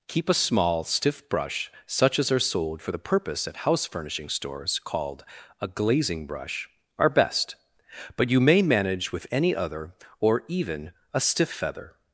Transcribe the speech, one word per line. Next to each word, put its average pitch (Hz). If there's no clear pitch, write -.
Keep -
a 180
small 85
stiff -
brush; -
such -
as 139
are 131
sold 80
for -
the 87
purpose -
at -
house -
furnishing 76
stores, 69
called 71
a 101
glazing 92
brush, 71
are 151
best; -
but 123
you 127
may 160
manage 98
with -
any 143
other 80
or 110
even 85
a 143
stiff -
feather. -